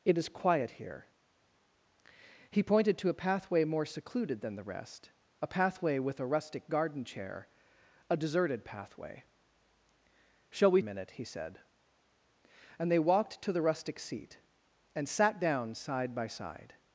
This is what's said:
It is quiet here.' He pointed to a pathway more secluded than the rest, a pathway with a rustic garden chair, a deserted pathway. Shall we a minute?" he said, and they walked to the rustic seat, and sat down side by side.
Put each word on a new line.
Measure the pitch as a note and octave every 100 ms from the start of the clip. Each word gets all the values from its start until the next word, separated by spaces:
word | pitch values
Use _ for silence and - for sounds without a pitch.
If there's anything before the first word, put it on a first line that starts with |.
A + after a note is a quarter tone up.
It | - E3+
is | -
quiet | - F#3+ D#3+ A#2 -
here.' | G#2 D2 - _ _ _ _ _ _ _ _ _ - - - - -
He | G#3
pointed | G3 G#3 G#3+ -
to | F#3
a | E3+
pathway | F#3 F#3+ - E3+
more | D#3 D#3
secluded | D3+ - - B3 G3+ A2+
than | A2+
the | G2+
rest, | G2+ F#2 - - - _ _ _
a | -
pathway | F3+ F#3 F3+ E3+ C3+
with | C3+ C3+
a |
rustic | B2+ D3+ - C#3 -
garden | D3 D#3+ C#3+
chair, | A#2 - F#2+ F#2 - _ _ _ _ _ _
a | E3+
deserted | D#3 E3 F3 A#2+
pathway. | - G#2 G2 - D#2 - _ _ _ _ _ _ _ _ _ _ _ _ _
Shall | - G3
we | F#3
a |
minute?" | G#2+ G2 F#2+
he | -
said, | A#2 - D#2+ G2 _ _ _ _ _ _ _ _ _ - - -
and | E3+
they | E3+
walked | D#3 F#3+ A3 -
to | -
the | F3
rustic | D#3+ D#3 - -
seat, | - A#2 - - _ _ _ _ _
and | - C#3+
sat | - G#3+ G#3
down | E3+ C#3 A2+
side | A2+ - C3 B2+
by | A#2+ A2
side. | - F#2 D2+ - - _